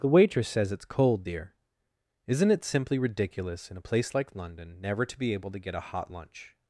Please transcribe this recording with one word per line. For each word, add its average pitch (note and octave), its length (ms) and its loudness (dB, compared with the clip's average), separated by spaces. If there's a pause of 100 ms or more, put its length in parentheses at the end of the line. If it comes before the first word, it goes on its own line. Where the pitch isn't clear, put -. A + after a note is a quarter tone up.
The C#3 60 0
waitress D#3 400 6
says G2+ 240 0
it's G2 120 -6
cold, A#2+ 400 2
dear! E2+ 320 -8 (720)
Isn't E3 260 2
it G3 120 2
simply C3+ 360 0
ridiculous F#2+ 720 -2
in F#2+ 60 -14
a F#2 60 -12
place - 340 0
like C#3 220 -2
London E2+ 440 -12
never G2+ 260 0
to - 120 -16
be A#2+ 160 0
able G2 160 -6
to G2 80 -10
get F2+ 160 -8
a F2+ 60 -4
hot - 340 -8
lunch! - 460 -16 (120)